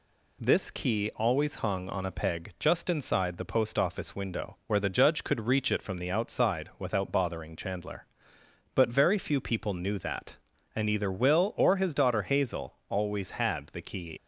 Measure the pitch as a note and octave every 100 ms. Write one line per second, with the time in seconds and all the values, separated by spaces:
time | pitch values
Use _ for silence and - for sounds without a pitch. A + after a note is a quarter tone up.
0 | _ _ _ _ A#2 E3+ - - C3 G#2+
1 | G#2 - A2+ C3 D3 - G#2+ F#2 F#2 G2
2 | F#2+ - G2 E2+ E2+ - D3+ E3+ - D#3+
3 | - A#2 F2+ F2+ - A#2 A2 - F2+ -
4 | - - G2 E2+ - - _ G#2 G2 F#2+
5 | C#3 E3 - B2+ G#2+ C3+ - G#2 - F2+
6 | F2+ G2 A#2 - A2+ E2 D#2 - F#2 G2
7 | G2 G2 F2 E2 D#2+ D#2+ G2 F#2 E2 D#2+
8 | - _ - - - _ _ - A#2 B2
9 | D3+ G3+ - C#3+ - A2 G#2+ F2+ F#2 G#2
10 | E2 C2 - - _ _ _ A2 G#2+ G#2+
11 | G2+ F#2+ B2+ D#3 F#3+ - D3+ F#3+ F#3 D3
12 | B2+ A2+ G2 C#3 C3 D2+ B1+ _ _ G2+
13 | G#2 G#2 F#2 - A#2 D#2+ C#2+ - - F#2+
14 | E2 G#1